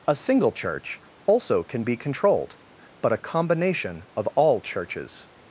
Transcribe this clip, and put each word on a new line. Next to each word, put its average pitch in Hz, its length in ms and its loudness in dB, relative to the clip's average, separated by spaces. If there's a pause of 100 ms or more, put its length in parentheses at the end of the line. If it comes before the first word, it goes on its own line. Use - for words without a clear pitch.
A 151 80 2
single 202 360 2
Church - 480 -8 (280)
also 190 360 2
can 117 200 -6
be 120 120 0
controlled, 135 600 0 (440)
but 117 120 2
a 110 40 0
combination 165 920 -2 (100)
of 107 120 -2
all 143 320 4
Churches. - 640 -8 (240)